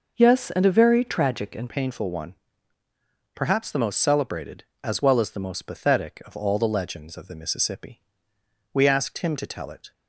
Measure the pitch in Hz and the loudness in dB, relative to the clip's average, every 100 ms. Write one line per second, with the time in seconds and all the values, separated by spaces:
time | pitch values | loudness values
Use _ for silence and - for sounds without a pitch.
0 | _ - 233 254 - 185 190 185 233 240 | _ 4 6 6 0 2 4 6 6 4
1 | 247 - 139 117 104 - 120 - 131 - | 0 0 0 -2 -8 -8 -6 -4 -4 -4
2 | 98 87 80 - _ _ _ _ _ _ | -4 -4 -8 -14 _ _ _ _ _ _
3 | _ _ _ - 139 208 - 139 113 - | _ _ _ -6 0 0 -2 -2 -2 0
4 | - 147 131 82 73 92 _ _ 123 107 | 0 0 0 -6 -8 -14 _ _ -6 0
5 | 139 127 107 101 95 87 - 120 143 127 | 2 4 0 -4 -8 -8 -12 -4 0 0
6 | 78 - - - 101 104 113 107 87 80 | -2 -12 -16 -4 -2 0 0 -2 -4 -10
7 | 78 87 85 80 76 - - 98 - 117 | -12 -14 -12 -12 -8 -4 -4 -6 -12 -18
8 | _ _ _ _ _ _ _ 139 139 135 | _ _ _ _ _ _ _ 2 2 2
9 | - - 170 147 - - 69 78 - _ | -4 -6 -4 -4 -8 -10 -12 -14 -20 _